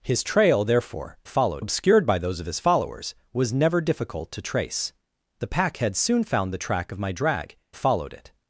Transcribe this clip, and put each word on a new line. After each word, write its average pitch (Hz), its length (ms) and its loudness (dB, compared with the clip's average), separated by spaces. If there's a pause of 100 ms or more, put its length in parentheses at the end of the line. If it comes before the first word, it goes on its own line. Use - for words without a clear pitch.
His 123 200 -2
trail, 160 420 4
therefore, 117 600 0
followed 101 400 0
obscured 185 480 2
by 95 120 4
those 87 220 -2
of 80 60 -6
his 87 120 -6
followers, 143 560 0 (180)
was 120 200 0
never 165 280 2
difficult 123 520 -4
to - 80 -10
trace. - 520 -4 (460)
The 110 80 -6
pack 180 300 -2
had 101 180 -2
soon 233 300 0
found 95 280 -2
the 92 60 -6
track 90 320 -4
of 92 80 -8
my 98 140 -4
drag, 123 440 -4 (160)
followed 92 400 -2
it. - 200 -20 (180)